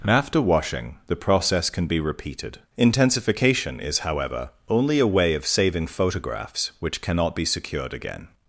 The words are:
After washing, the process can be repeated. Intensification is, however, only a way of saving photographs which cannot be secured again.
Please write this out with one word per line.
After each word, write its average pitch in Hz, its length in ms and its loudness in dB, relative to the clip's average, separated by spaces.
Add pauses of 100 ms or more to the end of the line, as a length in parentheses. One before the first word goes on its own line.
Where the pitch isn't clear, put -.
After 135 340 2
washing, 73 540 0 (120)
the 87 80 0
process 92 540 2
can 87 160 0
be 82 140 0
repeated. - 580 -6 (180)
Intensification 123 1040 2
is, 73 200 -4
however, 65 500 -4 (180)
only 139 300 2
a 135 80 4
way 90 300 4
of 73 100 -4
saving 87 420 2
photographs 73 920 -4
which - 220 -4
cannot 85 360 0
be 85 80 -2
secured - 480 -4
again. 50 380 -10 (200)